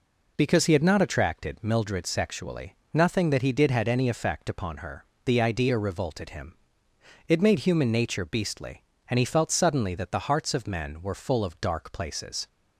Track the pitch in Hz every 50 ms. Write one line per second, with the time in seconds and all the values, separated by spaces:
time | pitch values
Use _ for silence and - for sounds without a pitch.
0 | _ _ _ _ _ _ _ - 147 - - 165 - - 156 139 151 180 196 208
1 | 180 - - 127 104 85 80 _ - - 69 - - 101 113 113 110 101 101 90
2 | 82 - - 107 87 - - - 90 64 60 60 65 - _ _ _ _ - 151
3 | 170 175 - 196 175 160 143 127 135 135 123 135 147 139 127 120 107 113 120 127
4 | 131 123 110 - - 104 80 - _ - 101 - 95 85 78 - - 78 69 -
5 | - _ _ _ _ - 123 120 113 117 107 123 123 123 123 110 104 101 87 -
6 | 95 80 - - - - - 80 67 78 - _ _ _ _ _ _ _ _ _
7 | _ - - - _ - 160 165 190 214 208 135 - 185 175 160 139 117 110 117
8 | 120 - - - 90 - - 117 101 - - - 71 62 - - _ _ _ _
9 | _ - 123 123 127 - - 160 160 - - - 190 170 147 139 110 92 90 80
10 | 92 - - 98 - - 143 156 - - - 135 - 110 98 82 78 71 76 78
11 | 87 98 90 - - - 131 117 104 90 - _ - 95 82 76 _ - - -
12 | 92 73 - - - - - - - _ _ _ _ _ _